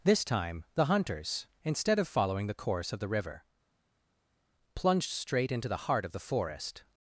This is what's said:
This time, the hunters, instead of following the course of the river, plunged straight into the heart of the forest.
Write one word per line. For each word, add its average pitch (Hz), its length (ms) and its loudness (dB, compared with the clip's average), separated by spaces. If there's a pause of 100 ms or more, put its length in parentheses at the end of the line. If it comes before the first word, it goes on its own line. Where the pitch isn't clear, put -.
This 202 220 4
time, 85 400 -2 (120)
the 156 100 4
hunters, 143 600 0 (160)
instead 208 360 2
of 185 100 0
following 98 380 2
the 104 80 -4
course 90 400 -2
of 101 60 -8
the 104 80 -4
river, 98 360 -2 (1300)
plunged 185 380 2
straight 127 400 -2
into 120 180 -2
the 95 160 -4
heart 110 220 2
of 85 60 -8
the - 120 -8
forest. 85 600 -4 (200)